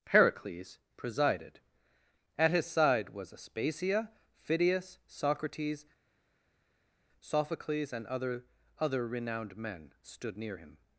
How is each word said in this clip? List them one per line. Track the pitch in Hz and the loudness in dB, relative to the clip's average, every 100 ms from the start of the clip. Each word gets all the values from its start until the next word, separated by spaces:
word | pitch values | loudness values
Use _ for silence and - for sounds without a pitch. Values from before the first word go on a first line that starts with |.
Pericles | - 208 131 - 104 87 92 - _ - | 6 6 6 4 -8 -8 -10 -16 _ -8
presided. | 123 110 143 90 - - _ _ _ _ _ _ _ - | -6 2 2 2 -6 -20 _ _ _ _ _ _ _ 0
At | 160 | 2
his | 175 - | 2 2
side | - 151 120 101 | 4 4 4 0
was | 98 92 | -8 -10
Aspasia. | - - 110 135 - 185 202 220 _ _ | -12 -10 -2 -2 -2 -2 -2 -4 _ _
Phidias, | _ - 160 175 185 180 - _ | _ -2 2 4 2 -4 -20 _
Socrates, | - 147 147 151 - 151 151 - _ _ _ _ _ _ _ _ _ _ _ _ _ | -2 0 0 -2 -4 -4 -4 -10 _ _ _ _ _ _ _ _ _ _ _ _ _
Sophocles, | - 151 147 160 - 151 147 | -2 0 0 -4 -2 -2 -2
and | 117 113 | -6 -4
other | 127 127 123 - _ _ - | -4 -2 -4 -10 _ _ -2
other | 156 131 117 | 0 0 0
renowned | 120 120 113 113 104 | -2 -2 -4 -6 -6
men | 113 87 76 _ | -8 -8 -14 _
stood | - - 120 101 | -20 -8 -8 -6
near | 110 95 | -6 -8
him. | 76 76 _ | -12 -20 _